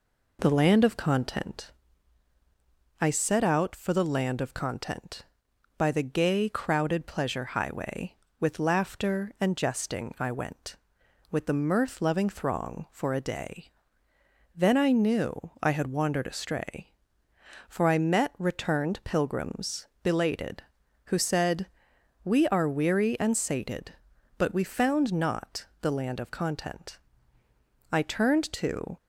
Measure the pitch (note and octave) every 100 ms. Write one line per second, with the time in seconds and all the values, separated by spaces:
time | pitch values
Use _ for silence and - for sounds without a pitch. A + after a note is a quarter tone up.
0 | _ _ _ - - C#3+ D#3 G#3+ A3+ -
1 | - C3+ B2 - - - - _ _ _
2 | _ _ _ _ _ _ _ _ _ _
3 | D#3 D3 - G#3 G#3 D3+ F#3 - - F3+
4 | E3+ C3+ B2+ B2+ C3 - C3 B2 - -
5 | - - - _ _ _ _ _ D#3 D3
6 | C3+ E3 F3 G3 G#3+ - - D3+ D3+ E3+
7 | - - C3+ B2+ B2+ - C2+ - - -
8 | F3+ _ _ _ D#3 - D#3 F3+ F#3+ -
9 | G3 G3 G3+ - F#3+ F3 C3 B2+ - F#2
10 | - - B2+ A#2+ - - - - _ _
11 | _ _ _ D#3 - C#3+ D3 G3 B3+ -
12 | D#3+ E3 G3+ - C#3 D#2+ - - - -
13 | C#3+ C3+ - C#2+ - - - _ _ _
14 | _ _ _ _ _ E3+ F3+ C4 C#4 B3
15 | G#3+ A#3 D#3 - - - D#3 D3 C3+ C3+
16 | D#3 C#3 - - - - - - - _
17 | _ _ _ _ - - - - E3 D#3+
18 | D#3+ F3+ C#4+ - F3+ - - D3+ D3 G3+
19 | - D#3+ C#3+ - - - - - - _
20 | F3 E3 E3+ - - - - _ _ _
21 | - F3+ - F3+ F3 E3+ F#3+ _ _ _
22 | _ _ F3+ C4 E4 F#3 D#3 C#3+ D#3 F#3+
23 | G#3+ - G#3+ A3+ - C3+ - G2+ - -
24 | _ _ _ _ - F#3+ F#3 - B3+ D4
25 | C4 F3 D#3+ - - - - _ D#3 C#3
26 | B2+ B2 A#2+ - E3 D3+ - - - -
27 | _ _ _ _ _ _ _ _ _ D#3+
28 | D3+ - A3+ D#4 D4+ - D3+ - - F3